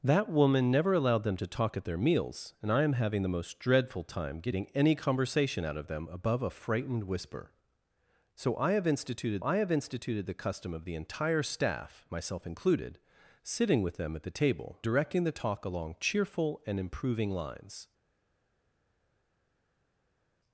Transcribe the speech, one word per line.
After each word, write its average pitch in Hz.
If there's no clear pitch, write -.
That 170
woman 135
never 165
allowed 123
them 104
to 92
talk 110
at 95
their 85
meals, 98
and 107
I 123
am 151
having 107
the 95
most 87
dreadful 123
time 80
getting 95
any 147
conversation 131
out 76
of 76
them 78
above 110
a 107
frightened 120
whisper. -
So -
I 147
have 196
instituted 117
I 151
have 202
instituted 120
the 92
custom 95
of 80
the 87
entire 151
staff, -
myself 85
included, 85
sitting 196
with 87
them 78
at 80
the 92
table, 95
directing 147
the 160
talk 104
along 85
cheerful 170
and 101
improving 107
lines. 85